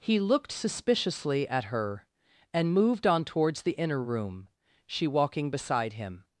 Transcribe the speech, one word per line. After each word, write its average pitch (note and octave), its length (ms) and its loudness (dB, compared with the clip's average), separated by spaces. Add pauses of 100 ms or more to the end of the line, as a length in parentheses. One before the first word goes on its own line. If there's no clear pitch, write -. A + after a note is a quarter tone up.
He A3 160 4
looked A3 320 2
suspiciously D#3 960 0
at C3 180 -2
her G#2 420 -4 (440)
and E3+ 220 2
moved A3 320 2
on E3 180 4
towards D#3 380 0
the E3+ 120 0
inner D#3 280 -2
room, G#2 480 -4 (380)
she - 180 -2
walking D3 460 0
beside A#2+ 420 -2
him. F#2+ 320 -10 (160)